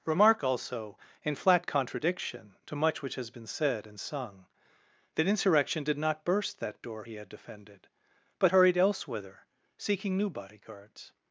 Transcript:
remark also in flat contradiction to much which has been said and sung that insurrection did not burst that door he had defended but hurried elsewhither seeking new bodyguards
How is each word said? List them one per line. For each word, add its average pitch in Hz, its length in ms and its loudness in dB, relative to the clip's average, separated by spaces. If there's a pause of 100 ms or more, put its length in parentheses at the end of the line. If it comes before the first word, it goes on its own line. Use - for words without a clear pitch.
remark 202 380 6
also 120 540 -2 (260)
in 151 120 0
flat 180 320 4
contradiction 127 880 -2 (100)
to - 100 -8
much 156 260 2
which 135 140 -6
has 120 140 -6
been 117 180 -14
said 123 380 -2
and 104 140 -16
sung 104 460 -8 (720)
that 160 120 2
insurrection 165 560 2
did 143 140 0
not 151 280 -2
burst 196 340 -2
that 107 220 -6
door 110 220 -8
he 110 140 -10
had 104 120 -10
defended 104 600 -16 (520)
but 185 140 4
hurried 185 260 6
elsewhither 127 680 -2 (300)
seeking 190 400 -2
new 202 120 0
bodyguards 104 840 -14 (180)